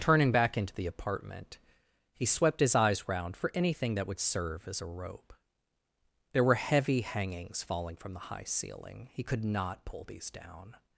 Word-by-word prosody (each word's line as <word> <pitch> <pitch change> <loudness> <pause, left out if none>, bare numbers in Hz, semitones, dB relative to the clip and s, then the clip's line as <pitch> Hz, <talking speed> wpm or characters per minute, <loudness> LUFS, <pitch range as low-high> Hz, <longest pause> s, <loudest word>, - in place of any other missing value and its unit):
Turning 155 -5 +7
back 120 +1 +4
into 100 -4 -2
the 95 -4 -5
apartment, 85 - -8 0.5
he - - -4
swept 155 +7 +4
his 140 -5 +6
eyes 105 -3 +4
round 90 0 -4
for - - -2
anything 160 -9 0
that 100 -2 -2
would 100 -1 -7
serve 85 +1 -1
as 95 - -4
a - - -8
rope. 85 +1 -12 1.0
There 125 - +4
were 125 0 +7
heavy 135 -2 +3
hangings 95 -5 -5
falling 85 -1 -6
from 105 -4 -12
the 90 - -11
high - - -10
ceiling: 120 +2 -5
he 125 - -7
could 125 -3 -3
not 95 -3 -3
pull - - -12
these - - -10
down. - - -17
105 Hz, 180 wpm, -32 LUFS, 90-125 Hz, 1.0 s, Turning